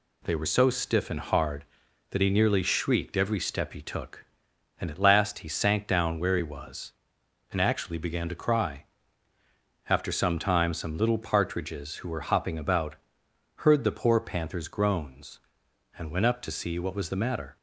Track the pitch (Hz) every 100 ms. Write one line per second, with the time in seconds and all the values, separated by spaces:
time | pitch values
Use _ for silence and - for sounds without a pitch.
0 | _ _ - 82 78 - 127 123 - 107
1 | - 76 - 90 78 73 - _ _ _
2 | _ 95 98 101 110 98 92 - - 110
3 | 80 98 98 104 - - 80 80 - 80
4 | 67 - - _ _ _ _ _ 87 76
5 | 98 101 101 - - - 101 104 - 90
6 | 85 80 90 92 80 71 - 69 - _
7 | _ _ _ _ _ 95 98 127 - 82
8 | 80 85 85 82 - 117 85 71 _ _
9 | _ _ _ _ _ _ _ _ - 92
10 | - - 92 85 - 87 85 82 82 78
11 | 113 113 - 104 98 87 76 76 73 -
12 | 90 80 - 95 - 80 76 90 78 -
13 | _ _ _ _ _ - 151 147 113 -
14 | 120 113 - 87 82 87 82 - 104 92
15 | 73 65 - - _ _ _ _ _ -
16 | 80 87 113 120 - - 87 85 92 95
17 | 95 95 117 120 69 -